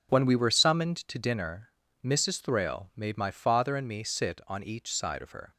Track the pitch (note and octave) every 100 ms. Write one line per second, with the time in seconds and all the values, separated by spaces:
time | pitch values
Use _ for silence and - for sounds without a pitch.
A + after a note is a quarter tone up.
0 | _ C3+ C3 B2 A#2+ - D#3+ D#3+ E3 E3+
1 | - B2+ A#2+ A#2 E2 G2+ A2+ _ _ _
2 | B2+ D3 - F3+ - A2+ F2 C2 F#2+ -
3 | G#2+ G#2+ G2 - B2 A#2 B2+ C#3 B2+ G#2+
4 | A2 - G2+ E2+ - G2 G2 A2+ - -
5 | F2 C#2+ - - -